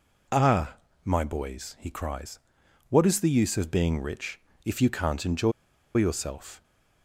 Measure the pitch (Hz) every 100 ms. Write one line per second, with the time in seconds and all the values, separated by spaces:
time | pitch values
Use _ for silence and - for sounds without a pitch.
0 | _ _ _ 131 135 104 78 - _ _
1 | - 85 76 76 67 65 - - 87 -
2 | 78 67 - - _ _ _ _ _ 139
3 | 175 190 170 131 104 - 82 92 85 78
4 | 67 90 - - _ _ - - 123 -
5 | 85 73 90 85 - - _ _ _ 117
6 | 101 - - 69 - - _ _ _ _